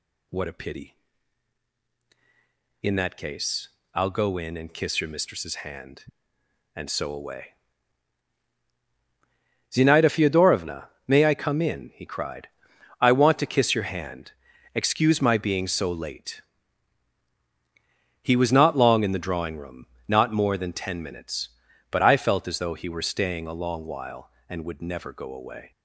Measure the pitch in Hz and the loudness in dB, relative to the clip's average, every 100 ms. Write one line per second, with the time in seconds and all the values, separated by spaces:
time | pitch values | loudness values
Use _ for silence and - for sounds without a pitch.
0 | _ _ _ 92 85 - - 73 71 _ | _ _ _ -6 -6 -6 -10 -10 -14 _
1 | _ _ _ _ _ _ _ _ _ _ | _ _ _ _ _ _ _ _ _ _
2 | _ _ _ _ _ _ _ _ 104 98 | _ _ _ _ _ _ _ _ 0 0
3 | 92 - 76 71 - - - _ _ 90 | -2 -4 -10 -6 -6 -6 -10 _ _ -2
4 | 95 90 104 90 82 82 82 - 90 - | 0 0 -2 -2 -6 -8 -10 -8 -6 -4
5 | 80 76 - - 80 - 78 71 65 67 | -6 -8 -10 -10 -10 -10 -12 -14 -16 -20
6 | - _ _ _ _ _ _ 78 76 - | -20 _ _ _ _ _ _ -12 -8 -6
7 | 76 73 71 64 - _ _ _ _ _ | -6 -6 -10 -12 -16 _ _ _ _ _
8 | _ _ _ _ _ _ _ _ _ _ | _ _ _ _ _ _ _ _ _ _
9 | _ _ _ _ _ _ _ 123 135 151 | _ _ _ _ _ _ _ 2 6 6
10 | 160 - 151 160 185 117 82 69 - _ | 6 4 4 6 6 4 -2 -12 -16 _
11 | - 139 151 147 - 147 165 73 62 _ | 2 4 4 2 -2 -2 -2 -4 -12 _
12 | - - 76 62 - _ _ _ - - | -12 -8 -8 -8 -18 _ _ _ -20 2
13 | 123 131 147 151 - - 123 117 98 92 | 4 6 4 4 0 0 0 -2 -4 -8
14 | 73 65 - _ _ _ _ 120 - - | -10 -14 -18 _ _ _ _ -4 -4 2
15 | 156 156 127 113 101 95 92 - 92 85 | 2 4 2 2 0 -2 -2 -2 -2 -2
16 | 78 65 - - _ _ _ _ _ _ | -6 -10 -16 -16 _ _ _ _ _ _
17 | _ _ _ _ _ _ _ _ _ _ | _ _ _ _ _ _ _ _ _ _
18 | _ _ - 123 123 135 160 151 120 113 | _ _ 0 2 6 6 6 6 6 6
19 | 101 95 92 87 82 78 69 64 62 _ | 2 -2 -2 -2 -4 -8 -12 -16 -20 _
20 | - 107 117 107 101 95 90 - - 87 | 2 2 4 2 0 0 -4 -6 -8 -8
21 | 78 62 - - - _ _ _ _ 90 | -10 -14 -12 -12 -12 _ _ _ _ 4
22 | 98 135 - 98 - 85 87 80 87 85 | 6 6 2 0 -2 -6 -6 -6 -8 -6
23 | - - 95 85 82 82 87 82 80 71 | -6 -2 -2 -4 -8 -6 -6 -6 -8 -10
24 | 65 64 - _ _ 85 80 71 85 87 | -10 -14 -18 _ _ -8 -8 -8 -6 -6
25 | - 69 67 65 64 58 - _ | -8 -12 -12 -12 -12 -14 -18 _